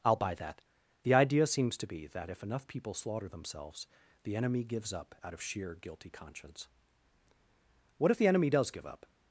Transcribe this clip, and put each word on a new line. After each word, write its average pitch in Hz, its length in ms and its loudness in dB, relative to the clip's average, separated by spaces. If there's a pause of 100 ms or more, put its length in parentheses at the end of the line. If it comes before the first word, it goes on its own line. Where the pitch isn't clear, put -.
"I'll 113 120 6
buy 95 200 -2
that. 78 260 -10 (420)
The 123 100 4
idea 143 340 6
seems 127 300 0
to - 100 -4
be 78 200 -10
that 85 220 -8
if 90 140 -10
enough 117 240 -6
people 127 260 -8
slaughter 107 360 -4
themselves, 78 580 -10 (360)
the 104 120 -4
enemy 123 280 0
gives 113 300 -6
up 82 300 -10
out 87 100 -10
of 85 100 -12
sheer 92 340 -8
guilty 85 340 -14
conscience." - 580 -16 (1300)
"What 170 140 4
if 233 80 4
the 220 100 4
enemy 185 240 6
does 139 200 4
give - 160 -12
up?" - 200 -14 (240)